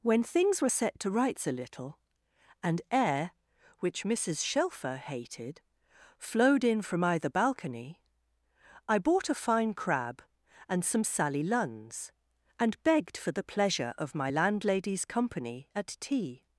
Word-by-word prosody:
When 230 0 +4
things 360 +6 +3
were 265 - +4
set 225 -3 +1
to 195 - -2
rights 240 -3 0
a - - +1
little, 125 +3 -9 0.6
and 170 -1 0
air, 185 - +2 0.5
which 180 +1 -3
Missus 195 -8 0
Shelfer 275 - -1
hated, 125 0 -10 0.6
flowed 260 +3 +4
in 225 -3 +3
from 180 -2 -1
either 175 -3 +1
balcony, 165 - -2 0.8
I 215 -1 +4
bought 335 - +2
a - - +1
fine 225 -3 +1
crab 125 -8 -2 0.5
and 180 -2 0
some 225 +2 +3
Sally 145 -7 0
Lunns, 135 - -3 0.5
and 230 -3 +1
begged 320 -2 +3
for - - -3
the 195 - -4
pleasure 180 - 0
of 150 -4 -6
my 135 - -2
landlady's 190 +4 +1
company 135 - -4
at 205 - -4
tea. 185 - -4
195 Hz, 140 wpm, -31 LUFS, 140-235 Hz, 0.8 s, When